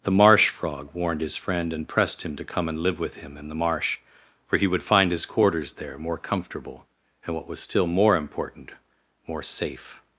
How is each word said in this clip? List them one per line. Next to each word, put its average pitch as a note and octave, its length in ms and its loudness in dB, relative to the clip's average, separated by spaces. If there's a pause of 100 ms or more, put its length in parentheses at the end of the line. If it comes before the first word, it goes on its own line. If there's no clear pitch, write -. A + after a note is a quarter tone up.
The G2 80 0
Marsh G#2 380 8
Frog D2 440 -6
warned E2+ 280 -2
his D#2 140 -4
friend F2 360 -2
and D#2 160 -6
pressed - 360 0
him D#2 120 -6
to E2+ 80 -10
come F2 240 -2
and D#2+ 120 -4
live E2+ 200 0
with E2 220 -4
him C#2+ 160 -14
in D2 120 -12
the D#2 60 -10
marsh, E2 440 0 (480)
for - 80 2
he G2 120 4
would F2 160 2
find F#2+ 280 4
his E2+ 140 -2
quarters E2+ 480 2
there C#2 240 -10
more D#2+ 200 -4
comfortable C#2+ 680 -6 (400)
and E2 100 -2
what D#2+ 140 -8
was D#2+ 100 -6
still F#2+ 280 2
more F#2+ 280 6
important D2+ 560 -6 (560)
more D#2 160 -6
safe. - 580 -8 (160)